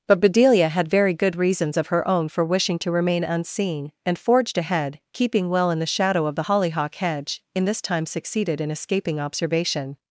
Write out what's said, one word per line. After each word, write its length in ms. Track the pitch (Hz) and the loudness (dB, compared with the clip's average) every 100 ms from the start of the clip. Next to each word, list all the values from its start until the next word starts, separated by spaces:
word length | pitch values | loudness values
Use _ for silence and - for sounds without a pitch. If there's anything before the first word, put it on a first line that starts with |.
| - | 2
But 120 | 190 | 4
Bedelia 480 | 202 220 254 220 160 | 6 6 6 6 4
had 200 | 165 165 | 2 2
very 240 | 196 196 | 2 2
good 240 | 165 196 170 | 2 0 2
reasons 400 | 180 185 151 165 | 0 0 0 -2
of 100 | 151 | 0
her 180 | 170 | -2
own 220 | - 185 156 | 0 0 -2
for 160 | - | -2
wishing 340 | 165 185 - 170 | 0 0 0 -2
to 120 | 175 | -2
remain 320 | 170 175 175 | 0 0 0
unseen, 720 | 165 165 170 - 196 151 147 _ | 0 -4 -4 -4 -4 -4 -8 _
and 140 | - 175 | -4 -2
forged 380 | - 254 247 - | 2 2 2 -4
ahead, 420 | 156 175 143 147 _ | -2 -2 -2 -8 _
keeping 360 | - 240 214 180 | -2 0 0 0
well 220 | 180 180 | 0 2
in 80 | 160 | 0
the 60 | |
shadow 400 | 160 - 190 185 | -2 0 0 2
of 100 | 151 | 0
the 80 | 147 | -2
hollyhock 560 | 156 202 175 160 151 - | 0 0 0 -2 -6 -4
hedge, 460 | 180 147 143 - _ | -4 -4 -8 -12 _
in 120 | 185 185 | -2 -2
this 160 | 220 | -2
time 240 | - 170 160 | -4 -4 -2
succeeded 560 | 170 - 220 185 147 | -6 -4 -2 -2 -2
in 100 | 151 | -4
escaping 480 | 151 - 196 180 151 | -6 -2 -2 -2 -4
observation. 760 | 143 - 160 165 170 151 135 139 _ | -4 -4 -2 0 0 -4 -6 -12 _